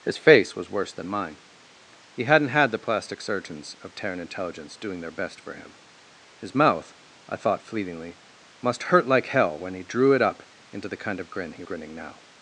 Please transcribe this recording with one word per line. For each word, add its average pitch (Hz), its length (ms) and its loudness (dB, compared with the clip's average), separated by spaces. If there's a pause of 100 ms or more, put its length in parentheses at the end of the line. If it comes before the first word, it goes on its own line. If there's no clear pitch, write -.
His 107 140 -2
face 127 380 8
was 90 140 -8
worse 95 240 -4
than 85 140 -10
mine; 92 320 -6 (720)
he 120 120 -6
hadn't 147 240 4
had 143 220 4
the 107 80 -4
plastic 104 420 -4
surgeons 87 640 -6
of 95 120 -16
Terran 92 240 -6
Intelligence 85 560 -10
doing 95 260 -8
their 82 100 -10
best 82 280 -8
for - 140 -14
him. - 220 -18 (640)
His 95 160 -12
mouth, 123 400 2 (360)
I - 60 -4
thought 98 280 0
fleetingly, 85 540 -10 (440)
must 123 220 -2
hurt 175 240 4
like 131 200 2
hell 95 300 2
when 90 160 -8
he 92 100 -10
drew 131 300 4
it 127 80 4
up 98 220 2 (280)
into 101 180 -10
the 95 80 -8
kind 98 220 -6
of 87 100 -10
grin 85 240 -8
he 87 100 -14
grinning 78 320 -10
now. 80 280 -14 (180)